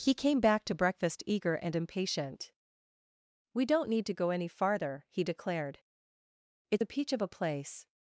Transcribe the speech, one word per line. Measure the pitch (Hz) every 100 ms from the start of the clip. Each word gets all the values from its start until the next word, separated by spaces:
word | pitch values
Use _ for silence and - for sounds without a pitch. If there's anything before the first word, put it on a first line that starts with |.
He | -
came | 262 285 285
back | 214 214
to | -
breakfast | 165 180 - 170 - -
eager | 202 170
and | 165 170
impatient. | 165 170 190 190 - 139 - - _ _ _ _ _ _ _ _ _ _
"We | 233 262
don't | 311 311
need | 226 208
to |
go | 180 175
any | 180 170
farther," | - 196 208 147 135 _
he | -
declared. | 175 165 196 170 143 - _ _ _ _ _ _ _ _ _
"It's | 208
a |
peach | 220 - 285
of | 240
a | 196
place. | - 170 143 143 - - _